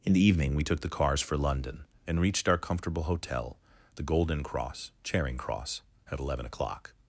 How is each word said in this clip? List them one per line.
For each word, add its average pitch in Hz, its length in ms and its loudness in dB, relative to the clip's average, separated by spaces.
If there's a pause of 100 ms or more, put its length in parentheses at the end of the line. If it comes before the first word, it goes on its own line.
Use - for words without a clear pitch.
In 95 100 4
the 92 100 8
evening, 80 320 6
we 73 80 2
took 80 180 0
the - 80 -6
cars 71 320 2
for - 160 -2
London, 69 480 -2 (240)
and 85 140 2
reached 95 260 2
our 90 80 6
comfortable 85 460 -2
hotel, 67 560 -4 (380)
the - 60 -8
Golden 78 400 2
Cross, - 500 -6 (120)
Charing 69 320 0
Cross, - 460 -6 (280)
at - 100 -6
eleven 67 260 -4
o'clock. - 480 -8 (160)